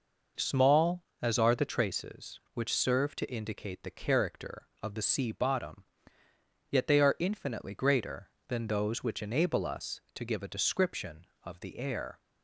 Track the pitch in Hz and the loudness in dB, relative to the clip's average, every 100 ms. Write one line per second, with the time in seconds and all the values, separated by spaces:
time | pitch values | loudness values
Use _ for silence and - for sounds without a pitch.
0 | _ _ _ - - 135 131 147 165 180 | _ _ _ -6 -2 4 6 8 4 0
1 | _ _ 120 113 113 123 143 - 104 - | _ _ -2 4 4 4 0 0 0 -2
2 | 98 - - - _ - 117 - - 127 | -8 -12 -16 -18 _ -6 -2 0 2 2
3 | 143 - - 120 107 101 101 90 - - | 0 -2 -4 -4 -6 -6 -6 -6 -10 -6
4 | - 131 95 - - - _ _ 107 104 | 0 2 2 -4 -10 -12 _ _ -6 -4
5 | - - 120 101 131 135 80 - _ _ | -4 -2 -2 0 0 0 -4 -12 _ _
6 | - _ _ _ _ _ _ 135 - 147 | -20 _ _ _ _ _ _ 0 4 6
7 | 143 - 180 214 139 113 - 101 135 139 | 6 4 -2 -2 -4 -6 -8 0 2 2
8 | 76 69 95 _ - 120 113 104 104 113 | 0 -8 -10 _ -6 -4 0 0 0 0
9 | 120 - 104 120 131 113 80 73 - - | -4 -4 -2 0 2 2 0 -4 -8 -12
10 | _ - 117 107 95 - - - 185 - | _ -10 -4 -4 -2 -2 0 2 0 0
11 | 85 78 90 _ 92 87 95 - 139 107 | -8 -12 -20 _ -14 -10 -8 -6 -4 -4
12 | 64 - _ _ | -6 -10 _ _